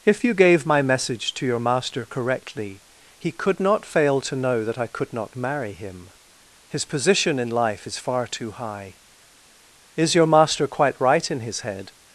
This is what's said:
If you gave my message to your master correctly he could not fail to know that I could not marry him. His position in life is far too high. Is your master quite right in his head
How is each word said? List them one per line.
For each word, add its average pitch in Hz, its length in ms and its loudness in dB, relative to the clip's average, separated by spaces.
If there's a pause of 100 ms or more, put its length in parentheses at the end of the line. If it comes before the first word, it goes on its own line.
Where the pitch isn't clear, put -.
If 208 180 4
you 240 100 2
gave 175 320 6
my 147 160 4
message 131 540 0
to - 100 -6
your 120 140 0
master 120 500 -2
correctly 117 720 -6 (400)
he 165 100 -4
could - 280 -2
not 196 260 2
fail 143 360 2
to - 140 -6
know 127 300 0
that 113 140 -4
I 117 80 -2
could - 260 -6
not 110 220 -6
marry 127 380 -6
him. 92 360 -14 (580)
His - 180 -6
position 156 520 0
in 120 120 -2
life 113 380 -2
is 104 120 -10
far 127 320 -4
too 113 240 -10
high. 101 420 -12 (1040)
Is 165 180 0
your 165 140 6
master 156 400 4
quite 135 320 2
right 143 320 2
in 135 80 -6
his 113 220 -8
head 98 320 -10 (220)